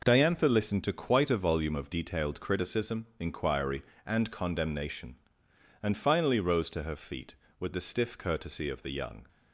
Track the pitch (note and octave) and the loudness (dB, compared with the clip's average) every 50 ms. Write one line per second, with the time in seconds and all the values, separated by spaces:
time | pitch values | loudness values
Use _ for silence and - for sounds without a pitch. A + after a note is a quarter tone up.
0 | - B2 A#2+ C3 C#3+ E3 F3 - D#3+ C#3+ A#2+ A2 - - G2+ G2 - G#2+ F#2+ - | 6 6 6 6 6 4 2 2 4 4 4 4 4 4 0 0 0 -2 -4 -4
1 | - - B2 C3 D3 - B2+ G#2 F#2 E2+ D#2+ E2 D#2 D2+ D2+ C#2+ C#2 - - E2+ | 0 2 4 4 4 4 2 2 4 2 4 4 2 0 -2 -2 -4 -2 -4 -4
2 | D#2+ - - E2 D2+ D2 D2 - - - G2 F#2+ F2+ - - A2 G#2+ - A2+ A2+ | -4 -2 -2 -2 -2 -2 -4 -6 -2 -2 0 0 0 0 -2 -2 -2 -2 -6 -6
3 | A2+ - _ _ E2+ E2+ D#2+ - - D#2+ D2 C#2+ C#2 C2+ C#2 C#2 - - - - | -8 -10 _ _ -6 -6 -4 -2 0 0 0 0 0 -2 -4 -4 -6 -14 -20 -18
4 | _ - A2 A2+ A2+ - - - F#2 F2+ E2+ D#2+ D#2+ D#2 D2 D2 D2 D2 - - | _ -2 -2 0 0 -2 -4 -4 -4 -2 0 0 -2 -2 -2 -4 -6 -6 -8 -10
5 | - A#1+ C2 _ _ _ _ _ _ _ _ _ _ _ _ _ - G#2 G#2 - | -12 -14 -16 _ _ _ _ _ _ _ _ _ _ _ _ _ -2 -2 -2 0
6 | - C#3+ D#3 E3+ E3 C#3+ B2+ A2 F2+ F2 F2 E2+ D#2+ - - E2+ D2+ E2 D2+ D2 | 2 2 4 4 4 2 2 2 2 2 2 2 2 0 -4 -6 -4 -6 -6 -8
7 | - - - C2 - - - _ _ _ _ _ F#2 F2+ E2+ F2+ - - - - | -8 -10 -10 -10 -10 -14 -20 _ _ _ _ _ -6 -4 -2 -2 -2 0 0 0
8 | A#2+ - - - - F#2+ E2 D2+ - D#2+ - - D#2 C#2+ C2 - - C2+ C#2 C#2 | 0 -2 -4 -6 -2 -2 -2 -2 -2 -6 -6 -4 -4 -4 -4 -6 -8 -6 -4 -4
9 | C2 A#1 G#1+ A1 - - _ _ _ _ | -6 -6 -8 -14 -18 -20 _ _ _ _